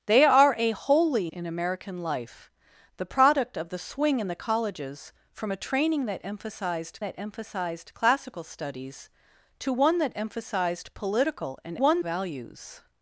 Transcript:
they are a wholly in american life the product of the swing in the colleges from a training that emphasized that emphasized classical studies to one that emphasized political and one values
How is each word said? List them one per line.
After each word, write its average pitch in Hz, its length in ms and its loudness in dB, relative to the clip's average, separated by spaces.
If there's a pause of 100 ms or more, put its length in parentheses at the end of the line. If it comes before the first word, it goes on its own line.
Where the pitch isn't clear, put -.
they 233 180 8
are 277 320 6
a 233 140 0
wholly 277 580 2
in 175 180 -6
american 180 560 -4
life 143 500 -6 (460)
the 185 80 -4
product 269 500 4
of 170 140 -6
the 180 80 -6
swing 277 420 0
in 208 80 -2
the 175 80 -2
colleges 190 760 -4 (180)
from 202 220 -6
a 190 60 -2
training 294 480 0
that 202 180 -4
emphasized 196 760 -6
that 202 180 -6
emphasized 190 760 -8
classical 233 480 2
studies 135 680 -10 (520)
to 269 120 -2
one 294 260 4
that 302 160 0
emphasized 196 800 -4
political 208 680 -2
and 170 160 -10
one 302 260 2
values 170 800 -8 (180)